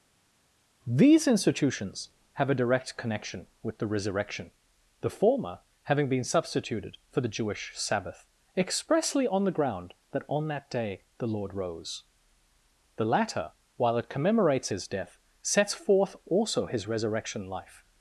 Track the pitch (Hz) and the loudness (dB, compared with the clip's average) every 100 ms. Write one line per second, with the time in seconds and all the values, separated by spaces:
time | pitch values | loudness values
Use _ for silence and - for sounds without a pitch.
0 | _ _ _ _ _ _ _ _ - 123 | _ _ _ _ _ _ _ _ -2 6
1 | 269 311 285 220 - 143 139 - 95 - | 8 8 6 4 4 4 0 0 -8 -10
2 | - _ _ - 135 131 120 127 - - | -14 _ _ -2 0 2 4 2 0 -6
3 | 120 107 - 95 - _ 113 - 110 107 | -4 -4 -6 -12 -14 _ -10 -4 -2 0
4 | 101 95 104 - 90 _ _ _ _ _ | 0 -2 -2 -8 -12 _ _ _ _ _
5 | 123 - 202 269 95 90 _ _ - 147 | -6 2 2 2 -4 -10 _ _ -2 0
6 | 139 131 120 120 - 139 - 110 104 - | 2 0 2 -2 0 -4 -4 -8 -8 -16
7 | _ - 120 - 110 98 - - - 104 | _ -4 -2 -4 -4 -4 -10 -10 -2 -2
8 | 90 - _ _ _ - 185 - - 320 | -4 -16 _ _ _ -4 -2 -4 0 0
9 | - 277 247 190 196 165 139 95 92 - | 2 0 0 2 0 0 -2 -2 -10 -18
10 | _ 135 - 147 156 143 - 127 110 92 | _ -8 -4 -4 -2 -6 -6 -4 -4 -6
11 | _ _ 120 107 98 95 90 82 85 - | _ _ -4 -2 -4 -6 -6 -6 -12 -14
12 | _ _ _ _ _ _ _ _ _ - | _ _ _ _ _ _ _ _ _ -4
13 | 110 156 226 - 78 _ _ - 120 117 | 0 2 0 -4 -8 _ _ 0 0 2
14 | - 139 160 226 170 131 - 98 - 98 | -2 -2 2 4 4 2 -2 -6 -4 -8
15 | 90 _ _ _ - - 202 - - 190 | -8 _ _ _ 0 2 2 -2 2 2
16 | 196 - - 175 220 - 92 117 95 113 | 2 -4 -2 0 2 -2 -2 -4 -2 -2
17 | 110 110 - 117 95 92 - - _ _ | 0 -2 -4 -8 -8 -10 -12 -20 _ _